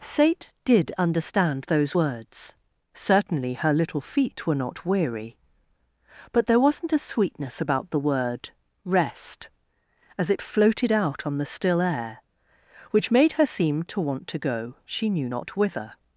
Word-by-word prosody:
Sate 315 +4 +2
did 230 -10 +4
understand 165 -4 +1
those 150 -1 +1
words, 140 - -3 0.4
certainly 165 -10 +1
her 155 +4 +1
little 155 -1 0
feet 275 - -2
were 160 - +2
not 130 +1 -5
weary, 120 - -2 0.9
but 235 -2 +2
there 235 0 +5
wasn't 295 +5 +2
a 305 - +4
sweetness 165 - -1
about 145 +1 -1
the 155 - 0
word" 130 -4 -2 0.3
rest" - - -2 0.7
as 180 - 0
it 200 - +1
floated 220 +3 +2
out 195 -11 0
on 145 -1 -3
the 145 - -2
still 175 +3 +1
air, 120 -12 -3 0.7
which 215 +1 +3
made 270 +7 +6
her 310 0 +4
seem 160 - 0
to 195 +3 -4
want 140 -5 -4
to - - -4
go, 120 -5 -4
she 220 -1 -2
knew 155 -11 -2
not 120 +8 -7
whither. 200 - -2
165 Hz, 150 wpm, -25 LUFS, 140-210 Hz, 0.9 s, made